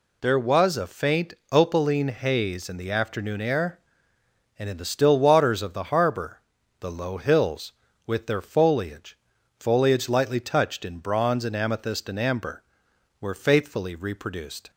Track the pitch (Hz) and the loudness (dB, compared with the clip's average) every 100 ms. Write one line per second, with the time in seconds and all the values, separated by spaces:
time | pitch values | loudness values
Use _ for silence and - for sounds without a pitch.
0 | _ _ 123 135 117 147 190 139 90 - | _ _ 0 0 2 2 2 0 -8 -4
1 | 143 160 170 - _ 139 165 165 147 147 | -2 0 -4 -12 _ 4 6 2 2 0
2 | 139 113 131 131 101 90 - 90 92 104 | -2 -2 0 0 0 -4 -10 -10 -4 -2
3 | 110 - 104 104 110 143 170 - _ _ | -2 -4 -6 -4 -2 -2 -2 -6 _ _
4 | _ _ _ _ _ - 104 87 85 - | _ _ _ _ _ -10 -10 -8 -8 2
5 | 147 139 143 156 135 104 101 98 - 156 | 4 6 6 6 4 0 -4 -8 -2 0
6 | 170 120 82 - _ _ _ _ 92 85 | 0 -2 -12 -14 _ _ _ _ -10 -8
7 | 87 92 131 156 98 76 - _ _ _ | -8 -4 2 2 2 -4 -14 _ _ _
8 | - 113 - 104 - 156 165 139 87 76 | -6 -6 -4 -6 -2 2 4 2 -4 -12
9 | - _ _ _ _ _ 117 120 135 131 | -20 _ _ _ _ _ 0 4 4 2
10 | 127 123 127 123 - 156 117 - 92 87 | 2 0 0 -4 -2 -2 -2 -4 -10 -10
11 | 95 107 117 123 113 104 110 113 113 104 | -2 0 0 0 -4 -4 -2 -4 -4 -6
12 | - 98 123 123 78 - _ _ _ _ | -6 -4 -2 -2 -6 -12 _ _ _ _
13 | _ _ 101 95 - 147 147 110 92 82 | _ _ -8 -4 2 2 2 -6 -6 -6
14 | 101 101 110 90 73 - - | -8 -6 -8 -8 -10 -14 -16